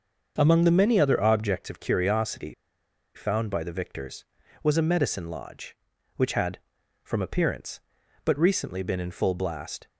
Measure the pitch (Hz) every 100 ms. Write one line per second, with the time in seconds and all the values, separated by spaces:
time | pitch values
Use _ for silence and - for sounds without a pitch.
0 | _ _ _ - 151 165 170 170 214 220
1 | 139 117 104 110 107 95 - 90 - 98
2 | 92 107 110 - 80 - _ _ _ _
3 | _ - - 107 110 92 85 85 87 -
4 | 67 - _ _ _ - 151 147 160 175
5 | 143 - 85 80 53 - - _ _ _
6 | _ - 131 - 90 90 _ _ _ _
7 | _ 110 92 - 156 65 - - _ _
8 | _ _ - 139 180 190 - 92 92 92
9 | 87 - 98 90 92 78 76 - -